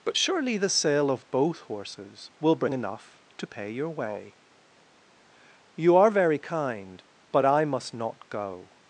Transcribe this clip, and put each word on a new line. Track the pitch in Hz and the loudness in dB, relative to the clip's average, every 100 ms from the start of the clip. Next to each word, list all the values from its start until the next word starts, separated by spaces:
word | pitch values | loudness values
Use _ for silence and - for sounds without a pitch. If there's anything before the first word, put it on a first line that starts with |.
But | - | -4
surely | - - 370 254 214 | -2 -2 0 -2 -2
the | 190 | 0
sale | - 160 147 143 | 0 2 2 2
of | 127 - | -2 -2
both | 131 156 170 | 0 0 -2
horses | - 104 98 - 98 104 - _ | -10 -12 -12 -16 -18 -18 -20 _
will | 156 | 2
bring | 151 131 | 2 0
enough | 131 104 107 - - _ - | -2 -6 -8 -16 -20 _ -14
to | - | -14
pay | - 104 | -10 -10
your | 117 160 | -8 -8
way." | 151 113 101 101 _ _ _ _ _ _ _ _ _ _ _ - _ _ | -6 -8 -8 -12 _ _ _ _ _ _ _ _ _ _ _ -20 _ _
"You | - 165 175 | 2 6 8
are | 214 | 6
very | 202 175 147 | 4 2 0
kind, | - 165 139 110 95 92 _ _ _ | -2 -6 -4 -6 -12 -18 _ _ _
but | 147 135 | 2 4
I | 147 | 4
must | 156 131 - | 2 -2 -6
not | 117 113 - - | -8 -8 -8 -12
go." | 110 101 90 87 _ | -10 -8 -10 -16 _